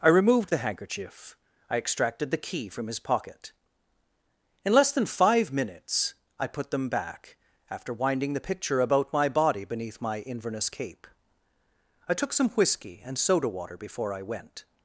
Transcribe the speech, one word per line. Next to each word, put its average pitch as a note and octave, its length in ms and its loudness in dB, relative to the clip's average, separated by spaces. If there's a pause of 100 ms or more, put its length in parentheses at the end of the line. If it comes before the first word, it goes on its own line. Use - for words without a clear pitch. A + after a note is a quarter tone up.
I E3 40 8
removed G3 440 6
the D#3 100 0
handkerchief; G2+ 760 -8 (320)
I A#2+ 80 -2
extracted B2+ 540 -2
the D#3+ 60 0
key B2 320 -8
from A2+ 180 -8
his A2+ 140 -8
pocket. - 500 -4 (1120)
In G3 80 2
less C4+ 200 6
than A#3+ 140 0
five G#3 440 2
minutes A2+ 640 -4 (240)
I B2+ 80 -2
put - 240 -8
them C3+ 180 -2
back, G2 480 -6 (320)
after G2 240 -8
winding C3+ 400 0
the C#3 60 -2
picture E3 400 -2
about C3+ 340 2
my D3 160 2
body C3 360 2
beneath A2+ 360 -8
my A2 200 -4
Inverness A2 480 -6
cape. - 400 -10 (1040)
I F3 40 4
took C4+ 200 -2
some C4 160 4
whiskey A2 560 0
and C3 120 -6
soda D#3+ 300 2
water F2 300 -6
before G#2 340 -6
I G2 80 -6
went. G#2 460 -10 (180)